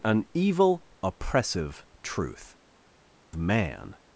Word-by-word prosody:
An 110 -1 +3
evil 185 0 +4 0.2
oppressive 85 -4 -1 0.2
truth.... - - -6 0.8
Man! 85 - -1
110 Hz, 70 wpm, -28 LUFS, -, 0.8 s, evil